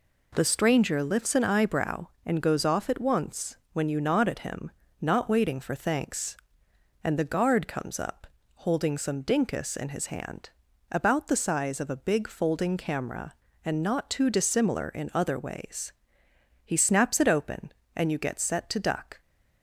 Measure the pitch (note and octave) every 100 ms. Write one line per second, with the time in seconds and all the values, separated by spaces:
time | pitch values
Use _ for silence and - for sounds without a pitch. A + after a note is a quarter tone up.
0 | _ _ _ - D#3+ - G#3+ B3+ G#3 D3
1 | C#3+ G#3+ - C4+ A#3 G3+ G#3+ D3+ - -
2 | E3+ _ - E3 D#3 D#3 D#3 E3+ - B3+
3 | C4 A3 - - - - _ E3 D#3 D3+
4 | D3 F3 A3 - - - E3 _ _ _
5 | D3 G#3 A#3+ A3 G3 C3+ - C#3+ - D3+
6 | - - - - _ _ _ _ _ _
7 | D#3+ D3+ D3 - B3 A#3+ D3+ - - -
8 | - - - _ _ _ F3+ E3 D#3+ D3
9 | - C#3 C3+ C4+ C4 - D3 - C#3+ C#3+
10 | - - - - - _ _ _ _ E3+
11 | G3 C#4+ - C4+ - D3+ C#3 C#3 D3 C3+
12 | - A3 G#3+ - E3 D#3+ F3+ F3+ - C#3+
13 | B2 - D#3 _ _ _ E3 D#3 F3 C4+
14 | - - C4 A3+ - A#3 G#3+ E2 D2 -
15 | D3+ E3 F3+ C3+ - - - - - _
16 | _ _ _ _ _ _ _ E3 - G3
17 | B3 - D4+ D#3 - - - _ _ -
18 | E3 D3+ - - - E3+ - A3 F3+ -
19 | - - _ _ _ _